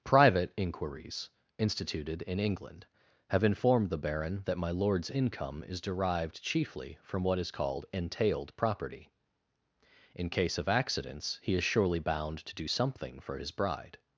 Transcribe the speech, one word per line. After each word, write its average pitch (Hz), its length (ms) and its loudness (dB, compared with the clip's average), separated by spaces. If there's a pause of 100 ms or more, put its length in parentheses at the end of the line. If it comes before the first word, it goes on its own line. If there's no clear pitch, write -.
'Private 117 540 8
inquiries, 82 720 -4 (280)
instituted 82 640 -2
in 92 160 -4
England, 95 460 -4 (440)
have 98 160 4
informed 110 440 4
the 85 80 0
Baron 78 460 -2
that 90 140 -2
my 85 120 0
Lord's 92 400 2
income 78 540 -2
is 90 160 -8
derived 90 640 -2
chiefly - 580 -4
from 92 220 -4
what 92 160 2
is 87 100 -2
called 69 440 -2
entailed 87 640 0
property. 101 520 -2 (1040)
In 87 160 -2
case 90 280 0
of 78 100 -2
accidents, 73 760 -2
he - 120 0
is 87 100 2
surely 90 360 2
bound 78 400 -2
to - 140 -14
do 80 140 -6
something 123 540 -4
for - 180 -8
his - 140 -8
bride? - 480 -4 (200)